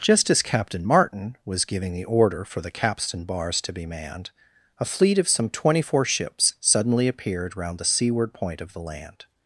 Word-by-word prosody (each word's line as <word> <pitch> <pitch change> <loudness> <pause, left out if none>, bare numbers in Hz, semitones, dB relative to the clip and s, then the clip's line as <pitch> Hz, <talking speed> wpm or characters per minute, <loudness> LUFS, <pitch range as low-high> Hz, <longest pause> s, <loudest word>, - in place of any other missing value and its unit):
Just 215 -3 +5
as 170 - +6
Captain 100 -6 -4
Martin 105 +1 +2
was 95 -2 -1
giving 95 -2 -6
the 90 +1 -8
order 115 -5 +2
for - - -9
the - - -11
capstan 85 -2 -3
bars 85 -1 -3
to 95 - -7
be 85 -2 -10
manned, 80 +2 -12 0.5
a - - -3
fleet 195 +1 +2
of 180 - +2
some 115 -8 +3
twenty 160 +6 +1
four 140 -3 0
ships - - +2
suddenly 120 +3 +4
appeared 100 -6 -5
round 85 -1 -8
the - - +2
seaward 120 -2 0
point 85 -4 -8
of 85 +4 -14
the - - -12
land. 80 -1 -14
100 Hz, 195 wpm, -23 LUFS, 85-120 Hz, 0.5 s, as